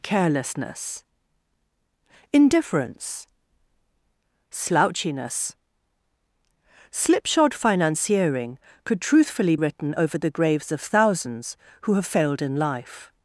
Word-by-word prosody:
"Carelessness," 165 Hz, -10 st, -2 dB, 1.3 s
"indifference," 290 Hz, +3 st, +2 dB, 1.2 s
"slouchiness," -, -, -1 dB, 1.3 s
"slipshod 325 Hz, -4 st, +3 dB
financiering," 160 Hz, -, +1 dB, 0.3 s
could 225 Hz, -6 st, -2 dB
truthfully 235 Hz, -, +3 dB
written 150 Hz, -1 st, -3 dB
over 165 Hz, -1 st, 0 dB
the 160 Hz, +1 st, -2 dB
graves 155 Hz, -1 st, 0 dB
of 155 Hz, -3 st, -4 dB
thousands 165 Hz, -, 0 dB, 0.3 s
who 210 Hz, -2 st, +1 dB
have 195 Hz, -2 st, -1 dB
failed 145 Hz, -2 st, 0 dB
in 140 Hz, -1 st, -3 dB
life. 145 Hz, -5 st, -5 dB
165 Hz, 80 wpm, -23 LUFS, 145-215 Hz, 1.3 s, slipshod